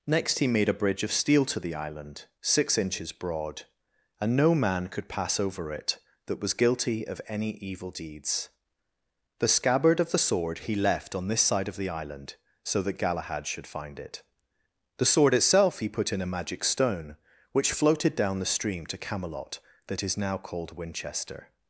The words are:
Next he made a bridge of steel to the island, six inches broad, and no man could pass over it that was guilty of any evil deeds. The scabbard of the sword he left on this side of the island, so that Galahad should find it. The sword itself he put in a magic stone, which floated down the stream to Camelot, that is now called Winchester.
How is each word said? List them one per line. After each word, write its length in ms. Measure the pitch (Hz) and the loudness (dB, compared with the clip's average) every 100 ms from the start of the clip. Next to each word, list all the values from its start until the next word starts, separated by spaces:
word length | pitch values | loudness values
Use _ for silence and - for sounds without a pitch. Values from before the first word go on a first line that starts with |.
| - | 0
Next 320 | 160 160 - | 0 0 2
he 80 | 135 | 4
made 220 | 113 104 | 4 4
a 40 | |
bridge 300 | 98 104 95 | 4 2 2
of 80 | 104 | 0
steel 340 | - - 147 | 0 4 4
to 140 | 135 - | 4 -2
the 160 | 85 | -4
island, 500 | 76 76 76 73 71 - _ | -4 -6 -8 -12 -14 -18 _
six 360 | - - 147 - | 0 0 2 0
inches 340 | 95 - 85 | 0 -4 -8
broad, 520 | - 90 80 78 76 - _ _ _ _ _ | -6 -4 -4 -6 -8 -18 _ _ _ _ _
and 160 | 107 | 0
no 200 | 127 156 | 4 4
man 320 | 165 107 92 90 | 4 2 0 -2
could 220 | - - | -6 -6
pass 300 | - 90 - | -6 -2 -2
over 320 | 98 92 78 | -2 -4 -6
it 280 | 76 - - _ _ | -6 -6 -8 _ _
that 140 | - 98 | -8 -4
was 160 | 101 | -4
guilty 500 | - 120 123 - 110 | 2 2 2 -2 -2
of 160 | - 92 - | -6 -8 -6
any 240 | 104 110 - | -4 -4 -4
evil 340 | 98 92 92 | -8 -8 -10
deeds. 580 | 87 82 76 - - - _ _ _ _ _ _ _ _ _ | -8 -10 -8 -4 -4 -6 _ _ _ _ _ _ _ _ _
The 80 | 117 | 2
scabbard 520 | - 127 131 160 165 | 4 4 4 4 4
of 120 | 170 | 2
the 80 | 185 | 0
sword 420 | - 98 82 82 | 2 0 0 -4
he 160 | - | -2
left 400 | 104 101 82 - | 2 2 2 -2
on 120 | 95 92 | -4 -2
this 140 | 110 | 2
side 280 | - 101 98 | 2 2 -2
of 80 | 98 | -4
the 120 | 92 | -4
island, 460 | 82 76 71 69 - _ _ | -4 -6 -10 -12 -18 _ _
so 180 | - 104 | -2 0
that 160 | 92 92 | 0 0
Galahad 480 | 92 85 - 76 73 | 0 0 -4 -6 -6
should 200 | - 73 | -8 -8
find 320 | 78 73 69 | -10 -8 -10
it. 220 | 67 - _ _ _ _ _ _ _ - | -12 -14 _ _ _ _ _ _ _ 0
The 80 | 127 | 4
sword 280 | - 143 | 8 8
itself 460 | 123 - 190 190 - | 6 6 6 6 2
he 120 | 107 | -4
put 220 | - 104 | -2 -2
in 100 | 98 | -2
a 100 | 90 | -2
magic 320 | 90 87 92 | -2 -4 -4
stone, 520 | - - 131 90 76 73 _ _ _ | -4 0 0 0 -8 -16 _ _ _
which 200 | 139 139 | -2 0
floated 440 | - 151 156 165 - | 2 4 4 0 2
down 240 | 101 95 | 0 0
the 60 | 92 | -2
stream 400 | - 107 90 78 | -2 -2 -4 -8
to 100 | 92 | -10
Camelot, 600 | - 101 87 73 - - _ _ - | -6 -4 -4 -8 -10 -14 _ _ -8
that 160 | 95 | -4
is 140 | 98 104 | -2 -2
now 200 | 101 95 | -2 -2
called 380 | - 87 82 85 | -4 -8 -6 -8
Winchester. 760 | 82 78 76 - - 71 - _ | -8 -8 -8 -8 -8 -12 -14 _